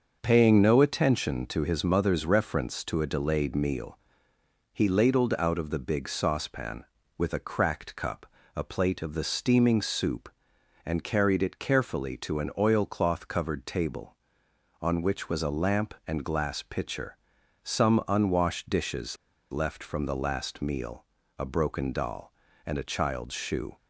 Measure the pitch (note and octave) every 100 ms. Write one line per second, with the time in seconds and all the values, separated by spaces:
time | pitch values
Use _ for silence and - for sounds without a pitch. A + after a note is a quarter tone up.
0 | _ _ - A#2+ A2+ G#2+ G#2 A#2+ C#3+ -
1 | C#3+ A#2+ - B1+ C2 E2 D2+ D#2+ F2 F#2+
2 | G2+ E2+ D2+ G#2+ - D#2 A#1+ - - E2
3 | D2+ D2 C#2+ D#2 C#2+ C#2+ C#2+ C2 A1 -
4 | _ _ _ _ _ _ _ - G#2 F#2
5 | B2 B2+ B2 - E2 E2 D2+ D2+ C2+ D2
6 | C2 - E2 D2+ - - A1+ A1+ - _
7 | _ - E2+ D2 - - F2 D2+ - -
8 | B1+ G#1 - _ _ - D2+ - F#2 F2+
9 | E2 D#2 D2+ - - B2 A#2+ A2+ - -
10 | F2 A#1+ - _ _ _ _ _ D#2+ E2+
11 | - G#2+ G2+ F#2+ F#2 - - C3+ - D2+
12 | C2+ C2 - D2+ D2+ - G#2+ A2 G2 -
13 | F2 E2+ - - D#2 D2 - F#2+ D#2+ B1+
14 | G#1+ _ _ _ _ _ _ _ E2 E2+
15 | F2+ G2 - E2 D2+ D2 F#2 G#2 G#2+ -
16 | - D#2 C2+ D#2 D2 - - - - -
17 | B1 - _ _ _ _ - - A2 A2+
18 | - G2+ G2+ F2 E2+ - - F#2 - C2
19 | A1+ - _ _ _ C#2 D2+ - - D2+
20 | C#2+ C2+ C#2+ C2+ - - D2 C#2 A#1 A#1
21 | _ _ _ - C2+ D2+ D2+ - C2+ C2+
22 | B1 G1+ - _ _ _ - C#2+ B1+ -
23 | D2 B1+ A#1+ - - C#2+ A1 -